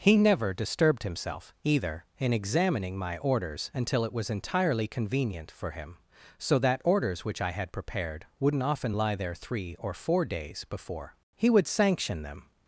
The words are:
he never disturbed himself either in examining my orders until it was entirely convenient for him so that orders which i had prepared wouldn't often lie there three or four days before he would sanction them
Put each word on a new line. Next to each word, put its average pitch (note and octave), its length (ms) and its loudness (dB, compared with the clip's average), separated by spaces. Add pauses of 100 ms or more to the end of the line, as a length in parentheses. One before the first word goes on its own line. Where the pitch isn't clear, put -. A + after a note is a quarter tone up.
he G#3+ 160 8
never F#3 340 4
disturbed B2+ 520 2
himself F2+ 500 -6 (100)
either A#2 420 0 (120)
in B2+ 160 2
examining G#2+ 640 0
my F2 220 -4
orders F#2 520 -2
until B2 320 0
it A2+ 80 -4
was A#2 200 -4
entirely A2+ 560 0
convenient G#2+ 640 -2
for - 180 -8
him D#2 300 -10 (400)
so - 180 2
that B2+ 260 2
orders D3+ 400 2
which G#2+ 160 -4
i F2+ 120 0
had F2+ 200 -6
prepared E2 540 -6 (140)
wouldn't C#3 240 2
often C3+ 320 -2
lie G#2+ 240 0
there F2+ 180 -4
three F#2 420 -6
or G2+ 160 -4
four E3+ 320 0
days D#2+ 380 -6
before E2 540 -10 (180)
he A#3+ 160 4
would G#3 160 6
sanction F3 560 0
them D2 260 -12 (200)